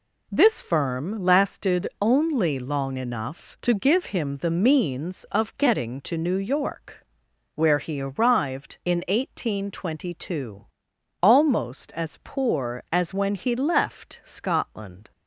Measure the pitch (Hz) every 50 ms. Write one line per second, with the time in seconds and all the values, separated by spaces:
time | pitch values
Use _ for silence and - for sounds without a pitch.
0 | _ _ _ _ _ _ 196 208 349 440 - - - - 175 156 143 131 127 127
1 | 139 185 214 214 180 185 180 190 196 - - - - 190 180 180 175 - _ _
2 | 208 226 247 285 320 330 311 247 190 160 143 131 127 127 147 143 135 135 131 131
3 | 131 123 120 113 110 123 165 - - - - _ - - 233 196 - 262 320 370
4 | - - - 180 147 139 139 135 - 165 165 175 196 254 294 277 196 143 127 127
5 | 151 180 190 - - - - 208 220 - _ - 285 269 208 160 120 113 123 139
6 | - - 175 160 165 180 185 196 196 202 269 311 269 165 - - _ - - -
7 | _ _ _ _ _ _ _ _ _ _ _ - 160 156 147 143 - - 151 139
8 | 135 135 135 - 226 247 247 202 151 135 131 139 - - - _ _ 175 175 170
9 | - - 196 233 269 _ _ - - 233 202 196 196 202 - - - 170 156 156
10 | - 175 175 _ - - 180 151 135 113 101 101 101 _ _ _ _ _ _ _
11 | _ _ _ _ - 196 240 277 311 311 220 151 120 113 - - - - - -
12 | 165 156 - _ _ - - 277 269 247 180 143 127 120 120 123 - _ - 180
13 | 180 - - 196 196 202 202 185 - 254 240 233 269 311 349 269 135 - - -
14 | - _ - - _ - - - - 196 175 160 - _ _ 110 107 95 90 92
15 | 104 - _ _ _